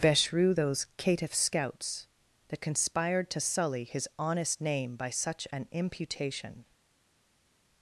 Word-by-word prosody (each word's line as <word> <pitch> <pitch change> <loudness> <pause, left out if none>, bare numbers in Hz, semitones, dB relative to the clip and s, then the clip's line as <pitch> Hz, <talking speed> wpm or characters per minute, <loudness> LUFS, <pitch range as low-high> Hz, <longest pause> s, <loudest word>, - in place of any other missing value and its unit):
Beshrew 165 +4 +6
those 145 -1 +2
caitiff 175 -4 +1
scouts - - +1 0.4
that 150 - -7
conspired 170 +4 +1
to 155 - -2
sully 140 -5 +1
his 130 +2 -4
honest 165 0 0
name 135 -5 -2
by 125 0 -5
such 165 +7 -2
an 135 -2 -6
imputation! 155 -8 -5
155 Hz, 115 wpm, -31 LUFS, 140-170 Hz, 0.4 s, Beshrew